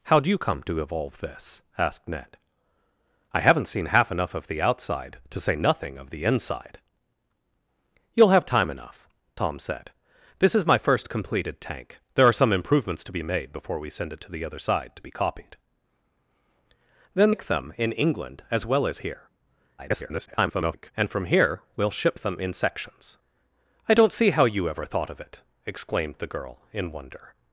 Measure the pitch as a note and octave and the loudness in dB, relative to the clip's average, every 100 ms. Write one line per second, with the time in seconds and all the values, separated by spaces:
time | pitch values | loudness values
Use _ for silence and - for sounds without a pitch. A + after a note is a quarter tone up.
0 | - D#3 C#3+ G3+ - D#2 - D#2+ D2+ E2 | 6 4 4 0 0 -2 -2 -4 -2 -4
1 | C#2+ - D2 C#2 - - _ - E2 - | -6 -8 -12 -8 -10 -10 _ -2 -2 -2
2 | - D#2 - - _ _ _ _ _ _ | -10 -10 -10 -20 _ _ _ _ _ _
3 | _ _ _ F2+ F#2+ E3 - A2 D#2+ G#2+ | _ _ _ 2 4 4 0 -4 2 2
4 | A#2 F2 F2+ D#2+ - D#2 F#2 - - D2 | 2 0 -2 -4 -6 0 0 0 -4 -6
5 | B1+ - - - - D#2 G#2 - D2+ C2+ | -6 -18 -10 -4 -2 0 0 0 -6 -12
6 | C#2 D#2 F2 B2+ - B1 - - _ _ | -12 -2 0 0 -2 -6 -10 -20 _ _
7 | _ _ _ _ _ _ _ _ _ _ | _ _ _ _ _ _ _ _ _ _
8 | _ - G#3 F#3+ - A#2+ E2 C2+ A#1 - | _ 6 8 8 4 2 2 -4 -14 -20
9 | _ _ _ - F2 C#2+ - B1+ - _ | _ _ _ -4 -2 -2 -6 -8 -10 _
10 | _ _ - _ F#3+ A3 D#3+ A#2+ - B2+ | _ _ -20 _ 2 4 4 2 4 0
11 | - A2+ - G#2+ D#2 - - C#2 B1 - | 0 -6 -2 -4 -4 -8 -10 -12 -12 -20
12 | _ - B2+ - A#2+ F#2+ - D3 G#2+ E2 | _ 6 6 6 4 4 2 0 2 -8
13 | - E2+ D#2+ F2+ C#2 D2+ - E2 D2+ - | -6 -6 -2 -4 -4 -12 -6 -6 -6 -8
14 | E2 D2+ - E2+ D#2 C#2 - F2+ B1+ - | -8 -8 -10 -8 -8 -6 -2 -2 -2 -16
15 | - - F#2 - - - _ _ _ _ | -16 -4 -4 -4 -20 -20 _ _ _ _
16 | _ _ _ _ _ _ _ _ _ _ | _ _ _ _ _ _ _ _ _ _
17 | _ F3+ G#3+ G3+ - D#2+ C2+ - A#2 A2+ | _ 4 4 4 0 -2 -2 -2 -2 2
18 | D#3+ A2 C2 C2 - A#2 G#2+ C#3 G#2 D2 | 0 0 -6 -12 -4 -4 0 0 0 -4
19 | F2+ - _ _ _ _ _ _ C#2 - | -8 -10 _ _ _ _ _ _ -6 -6
20 | - D#2+ - - F#2 F#2+ E2 - - - | -4 -8 -6 -2 -2 0 -2 -4 -12 -6
21 | G#2+ G2+ F2 F3 F#2+ F2 _ - G#2 - | -2 -2 0 2 2 -2 _ -2 -2 2
22 | B2 - G#2 F2 F#2 F2+ G#2+ - - _ | -2 0 -6 -4 -4 -2 -2 -4 -12 _
23 | - - _ _ _ _ _ _ - A3 | -18 -18 _ _ _ _ _ _ 2 6
24 | A3 - A3+ D3+ B2 G2+ E2+ D#2 D2 F2+ | 6 4 2 4 2 2 -2 -4 -4 -4
25 | D2 D#2 - - _ _ - - - G2 | -4 -8 -14 -18 _ _ -10 -10 -4 -2
26 | D#2 C#2 E2 D2+ C2 A#1+ _ G#2+ F2 D2+ | -2 -6 -8 -8 -10 -16 _ -8 -6 -8
27 | C2+ - - _ _ | -14 -18 -20 _ _